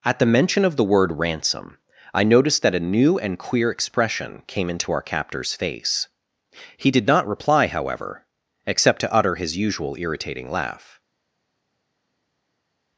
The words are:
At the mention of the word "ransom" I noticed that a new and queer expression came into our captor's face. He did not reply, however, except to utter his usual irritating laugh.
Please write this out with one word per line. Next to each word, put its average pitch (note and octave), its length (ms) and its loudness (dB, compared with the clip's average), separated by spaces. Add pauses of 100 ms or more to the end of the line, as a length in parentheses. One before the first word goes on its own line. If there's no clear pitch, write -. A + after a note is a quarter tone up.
At B2+ 140 0
the C3 80 4
mention B2+ 400 4
of E3 120 0
the A#2+ 60 2
word F#2+ 360 2
"ransom" D#2 580 -4 (340)
I G2 120 2
noticed B2 400 4
that G#2 100 2
a F2 60 0
new A2+ 400 2
and F#2+ 180 -4
queer A#2 320 -2
expression - 760 -4
came F2+ 200 -4
into F2 240 -4
our D2+ 100 0
captor's - 520 -6
face. - 540 -4 (680)
He - 140 0
did B2 160 2
not D3+ 220 2
reply, C3 400 2
however, B1+ 580 -6 (400)
except - 360 2
to G#2 120 -4
utter G#2 220 2
his E2 220 -6
usual F#2 420 -4
irritating C#2+ 500 -8
laugh. C#2+ 460 -6 (2000)